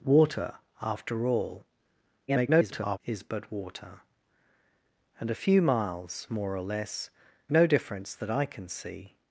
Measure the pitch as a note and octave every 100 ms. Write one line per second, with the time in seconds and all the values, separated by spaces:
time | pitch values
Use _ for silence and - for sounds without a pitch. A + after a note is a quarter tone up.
0 | C3+ C#3+ D3+ - F2+ - _ _ A2+ G#2+
1 | - A#2 B2 A#2+ F2+ F#2 _ _ _ _
2 | _ _ - C3+ B2+ D#3 G#2+ - G#2 G2
3 | - G#2 - G#2+ - G#2 F#2 - F#2+ F#2
4 | _ _ _ _ _ _ _ _ _ _
5 | _ _ A2+ A2+ - F#3+ E3 A#2+ G2+ F2
6 | F#2 - - A2 G2 F#2+ F#2 G#2 G#2+ -
7 | - _ _ _ - D3+ E3+ C#3+ - G2
8 | F#2+ - G#2 A#2+ C#3+ - F2+ - F#2 F2
9 | G2 _ _